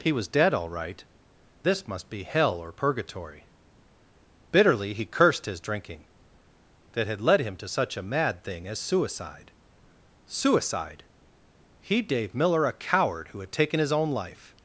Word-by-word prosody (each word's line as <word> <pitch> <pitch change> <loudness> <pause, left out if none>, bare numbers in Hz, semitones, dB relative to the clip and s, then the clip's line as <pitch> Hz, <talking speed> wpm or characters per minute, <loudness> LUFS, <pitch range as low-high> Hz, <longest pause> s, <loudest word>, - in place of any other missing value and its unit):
He 160 - +3
was 115 - -2
dead, - - +5
all 85 -1 -2
right; 85 -1 -8 0.6
this 190 -4 +1
must 95 -3 -8
be 105 -3 -9
hell 155 - +2
or 85 -1 -11
purgatory. 140 - -4 1.0
Bitterly 100 +1 +5
he 110 0 -5
cursed 175 +1 +5
his 100 -5 -6
drinking, 90 -7 -8 0.9
that 115 -2 -1
had 110 -1 -5
led 195 - +6
him 105 -4 -5
to - - -11
such - - -2
a - - -6
mad 85 - -1
thing 90 -1 -9
as 110 0 -5
suicide. 185 0 -3 0.7
Suicide! 275 - 0 0.7
He 205 +5 +1
Dave 120 - -3
Miller 165 0 +3
a - - +1
coward - - 0
who 100 - -13
had 95 0 -13
taken 155 +1 +2
his 150 -1 +1
own 150 0 +2
life! 105 -9 -8
110 Hz, 160 wpm, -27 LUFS, 95-155 Hz, 1.0 s, led